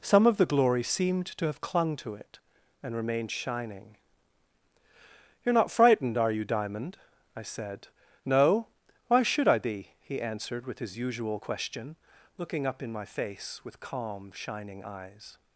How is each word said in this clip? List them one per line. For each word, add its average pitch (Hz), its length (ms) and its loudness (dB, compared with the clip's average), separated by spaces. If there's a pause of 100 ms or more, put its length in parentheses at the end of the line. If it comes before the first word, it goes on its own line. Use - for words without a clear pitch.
Some 208 220 6
of 226 120 6
the 175 100 4
glory 127 340 4
seemed 180 460 -2 (100)
to - 80 -2
have 156 160 -4
clung 165 340 0
to 110 180 -8
it, - 260 -16 (420)
and 117 140 -6
remained 117 340 -2
shining. 110 680 -8 (1500)
"You're 240 140 4
not 220 120 4
frightened 208 460 6
are 113 160 4
you, 107 140 -2
Diamond?" 107 500 -2 (400)
I 113 60 -10
said. 104 460 -10 (360)
"No. 147 440 4 (400)
Why 247 140 6
should 240 260 2
I 127 100 6
be?" 104 420 -6
he 131 220 -6
answered 117 440 -6
with 123 120 -8
his 98 180 -8
usual 113 420 -4
question, 117 600 -8 (400)
looking 165 280 -4
up 131 160 -4
in 117 120 -8
my 107 120 -8
face - 600 -8
with - 160 -14
calm 101 500 -8
shining 104 540 -10
eyes. 98 560 -14 (180)